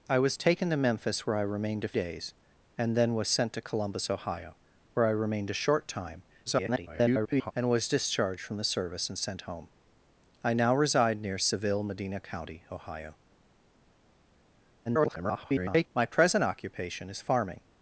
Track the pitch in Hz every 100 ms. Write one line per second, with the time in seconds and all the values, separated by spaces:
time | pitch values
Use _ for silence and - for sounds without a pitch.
0 | - 131 135 - 170 175 180 143 131 107
1 | 113 104 - 107 101 104 107 107 107 113
2 | 87 85 - _ _ _ _ - 117 117
3 | 117 117 104 - 113 - - 113 104 98
4 | - 98 - 85 85 - _ _ _ -
5 | 113 107 110 107 101 101 - 151 - -
6 | 85 85 - _ - 139 98 120 87 -
7 | 120 120 107 139 107 - 123 120 - 139
8 | - - 101 95 - 104 104 - 90 87
9 | - 95 - 92 - 85 76 _ _ _
10 | _ _ _ _ 123 117 120 131 147 143
11 | 117 107 104 95 - 101 104 101 104 95
12 | 98 98 - 87 80 80 - 90 - 80
13 | 76 - _ _ _ _ _ _ _ _
14 | _ _ _ _ _ _ _ _ 113 120
15 | - - 92 104 - 135 90 160 165 123
16 | 117 - 175 214 113 - 101 - 90 -
17 | 90 98 - 127 98 - _ _